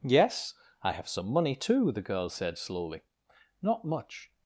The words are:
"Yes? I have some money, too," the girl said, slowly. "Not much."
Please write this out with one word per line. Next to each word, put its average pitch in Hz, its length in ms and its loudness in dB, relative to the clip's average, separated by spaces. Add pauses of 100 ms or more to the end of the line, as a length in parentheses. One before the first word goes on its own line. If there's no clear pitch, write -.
"Yes? 139 500 4 (280)
I 92 120 0
have 82 140 -8
some 90 200 -6
money, 143 280 2
too," 233 360 2
the 104 100 -4
girl 92 280 -2
said, 85 280 -4
slowly. 85 440 -6 (600)
"Not 226 240 -2
much." - 460 -6 (140)